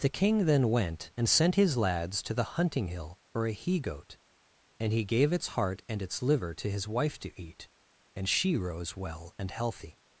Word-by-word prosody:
The 135 Hz, -, +3 dB
king 200 Hz, +7 st, +3 dB
then 140 Hz, -7 st, +4 dB
went 85 Hz, -9 st, -1 dB
and 120 Hz, -1 st, +1 dB
sent 180 Hz, +5 st, +6 dB
his 175 Hz, -10 st, +4 dB
lads 95 Hz, -1 st, 0 dB
to -, -, -4 dB
the 120 Hz, +6 st, -3 dB
hunting 170 Hz, -, +1 dB
hill 85 Hz, 0 st, -9 dB
for 115 Hz, 0 st, -1 dB
a 115 Hz, -, 0 dB
he 180 Hz, -, -1 dB
goat, 75 Hz, -, -9 dB, 0.6 s
and 110 Hz, -1 st, -1 dB
he 115 Hz, 0 st, +1 dB
gave 120 Hz, +9 st, +3 dB
its 175 Hz, -, 0 dB
heart 95 Hz, 0 st, -2 dB
and 110 Hz, -4 st, -4 dB
its 95 Hz, +7 st, -4 dB
liver 125 Hz, -, +1 dB
to 105 Hz, -, -4 dB
his 100 Hz, +1 st, -3 dB
wife 125 Hz, +8 st, -1 dB
to 95 Hz, -, -11 dB
eat; 85 Hz, -1 st, -15 dB, 0.5 s
and 95 Hz, 0 st, -5 dB
she 185 Hz, -, +3 dB
rose 90 Hz, -3 st, -5 dB
well 85 Hz, 0 st, -9 dB
and 95 Hz, -3 st, -6 dB
healthy. 115 Hz, -9 st, -6 dB
110 Hz, 205 wpm, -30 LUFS, 90-140 Hz, 0.6 s, sent